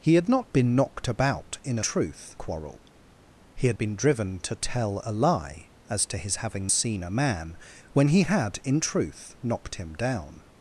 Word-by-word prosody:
He 160 +1 +6
had 175 0 +5
not 255 -1 +2
been 125 -3 +4
knocked 135 -1 +1
about 130 +3 -1
in 125 -4 -2
a 110 - -3
truth 105 - -2
quarrel. 75 -2 -9 0.7
He 130 - +1
had 120 - +1
been 105 -2 -2
driven 110 -6 +1
to - - -5
tell 105 -5 -3
a 115 - -4
lie 105 - 0 0.2
as - - +3
to - - -6
his 95 -3 -1
having 100 -3 -1
seen 105 -7 +3
a 85 - -8
man 100 - -1 0.3
when 140 +1 +6
he 185 +5 +7
had, 200 +5 +1
in 140 +2 +2
truth, - - -2
knocked - - -4
him 80 -1 -11
down. 115 - -5
120 Hz, 185 wpm, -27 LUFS, 100-140 Hz, 0.7 s, he